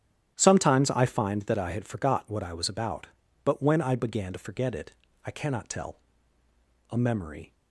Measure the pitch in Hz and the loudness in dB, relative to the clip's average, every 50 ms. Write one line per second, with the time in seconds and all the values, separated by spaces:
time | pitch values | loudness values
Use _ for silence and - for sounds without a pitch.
0 | _ _ _ _ _ _ _ - - 190 196 185 - 156 131 131 139 - - 120 | _ _ _ _ _ _ _ 4 6 8 8 8 6 6 4 4 4 2 2 2
1 | 127 127 - - 110 98 101 104 98 - 113 104 92 85 - 107 - - - 107 | 2 2 2 -2 -2 0 -2 -4 -2 -2 -2 -2 -2 -4 -6 -8 -8 -10 -8 -2
2 | - 135 127 - - - 104 107 95 87 87 82 82 - 98 110 113 107 82 - | 0 0 0 0 -2 -6 -8 -8 -6 -8 -8 -6 -8 -6 -4 -6 -6 -6 -6 -8
3 | - - _ _ _ _ _ _ _ 139 151 - 135 147 156 160 143 131 131 120 | -12 -18 _ _ _ _ _ _ _ 0 0 2 2 2 4 4 2 0 0 0
4 | 131 113 - 110 95 92 92 92 - - 95 - 127 127 98 76 73 - _ _ | -2 -4 -2 -4 -6 -6 -8 -10 -12 -10 -6 -4 -4 -4 -4 -6 -10 -12 _ _
5 | _ _ _ _ _ 107 - - - 147 135 107 - _ - 90 73 73 - _ | _ _ _ _ _ -12 -10 -6 -4 -4 -4 -4 -6 _ -10 -8 -8 -10 -12 _
6 | _ _ _ _ _ _ _ _ _ _ _ _ _ _ _ _ _ _ - 117 | _ _ _ _ _ _ _ _ _ _ _ _ _ _ _ _ _ _ -2 0
7 | 120 120 117 104 87 78 76 78 78 _ _ _ _ _ | 0 0 0 -2 -6 -8 -12 -14 -16 _ _ _ _ _